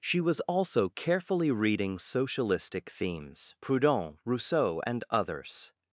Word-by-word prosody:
She 175 Hz, -, +3 dB
was 170 Hz, -2 st, +2 dB
also 175 Hz, -, +2 dB
carefully 175 Hz, -, +1 dB
reading 105 Hz, -4 st, +1 dB
socialistic 130 Hz, +3 st, -1 dB
themes, 80 Hz, -6 st, -6 dB
Proudhon, 130 Hz, -, +2 dB
Rousseau, 120 Hz, -8 st, +1 dB
and 120 Hz, 0 st, -2 dB
others. -, -, -2 dB
125 Hz, 110 wpm, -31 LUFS, -, -, She